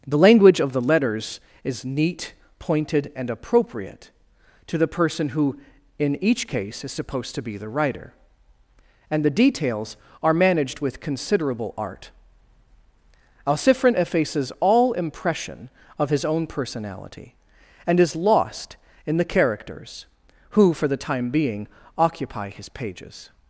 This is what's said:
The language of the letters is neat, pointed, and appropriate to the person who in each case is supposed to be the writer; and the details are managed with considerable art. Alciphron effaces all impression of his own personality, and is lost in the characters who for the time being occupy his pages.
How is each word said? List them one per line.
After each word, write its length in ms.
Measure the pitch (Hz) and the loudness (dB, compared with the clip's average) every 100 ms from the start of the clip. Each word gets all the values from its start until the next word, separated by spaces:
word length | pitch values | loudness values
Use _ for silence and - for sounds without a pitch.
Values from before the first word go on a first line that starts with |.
| - | -2
The 100 | 147 | 6
language 420 | 185 233 196 165 | 8 10 10 8
of 140 | 143 | 0
the 80 | 127 | 0
letters 580 | 123 160 131 110 113 - _ _ | 2 2 2 -2 -8 -14 _ _
is 220 | - 127 | -8 -8
neat, 480 | 131 135 160 175 - - _ _ | -6 -2 -2 -2 -14 -16 _ _
pointed, 540 | - 156 151 151 139 | -2 -2 0 -2 -2
and 140 | 127 123 | -8 -8
appropriate 800 | 113 - 240 - 117 90 - - _ _ _ _ _ - | -8 0 0 0 -8 -10 -14 -20 _ _ _ _ _ -8
to 100 | 160 | -2
the 100 | 160 | -2
person 420 | - 165 - 147 | 0 -2 0 -4
who 280 | 151 143 135 - _ _ - | 0 -2 -2 -18 _ _ -4
in 180 | 147 143 | -4 0
each 260 | 196 240 - | 0 0 -2
case 360 | 123 101 - | -6 -6 -10
is 80 | 135 | -10
supposed 440 | - 139 131 117 | -8 -6 -8 -6
to 60 | - | -8
be 160 | 113 101 | -8 -8
the 120 | 107 | -8
writer; 440 | 127 147 - - _ _ _ _ _ _ _ _ _ _ | -2 -2 -4 -14 _ _ _ _ _ _ _ _ _ _
and 120 | 156 | 0
the 60 | 147 | 2
details 680 | 139 262 269 135 110 110 - - - | 4 2 2 -2 -2 -8 -14 -20 -4
are 100 | 160 | 0
managed 460 | 160 185 170 135 - | 4 4 2 -2 -2
with 200 | 135 - | -6 -4
considerable 760 | - 135 - 202 147 117 110 - | -8 -6 -2 0 0 -4 -6 -6
art. 320 | 101 - - - _ _ _ _ _ _ _ _ _ _ _ _ | -8 -10 -20 -20 _ _ _ _ _ _ _ _ _ _ _ _
Alciphron 500 | - 147 - 254 254 | -4 2 4 4 2
effaces 560 | 233 170 165 147 156 131 - | 2 0 0 0 -2 -4 -2
all 340 | 185 233 254 | 2 4 2
impression 760 | 202 165 - 180 151 - - 123 _ - - | 0 -4 -4 -4 -4 -8 -14 -16 _ -20 -4
of 100 | 147 | 0
his 160 | 147 | 0
own 220 | 160 160 160 | 0 -2 -2
personality, 880 | - 123 120 104 95 98 - - _ _ _ _ _ | -6 -6 -8 -10 -12 -14 -18 -20 _ _ _ _ _
and 140 | - 175 | 2 4
is 160 | 175 | 4
lost 640 | 160 196 196 - - - - _ _ | 2 2 2 2 -8 -16 -20 _ _
in 120 | - 160 | -4 -2
the 80 | |
characters 840 | 170 196 139 104 - 82 - - - _ _ _ _ | 0 2 2 -2 -10 -16 -16 -20 -20 _ _ _ _
who 220 | 214 190 | 4 4
for 160 | 156 147 | 4 -2
the 80 | 135 | -2
time 320 | - 131 123 | -2 -4 -2
being 400 | 147 143 104 107 - - - | -2 -2 -4 -10 -16 -16 0
occupy 500 | 165 - 135 120 101 | 0 0 -10 -8 -10
his 220 | - - | -12 -18
pages. 600 | - 113 90 - - - _ | -10 -10 -10 -18 -20 -20 _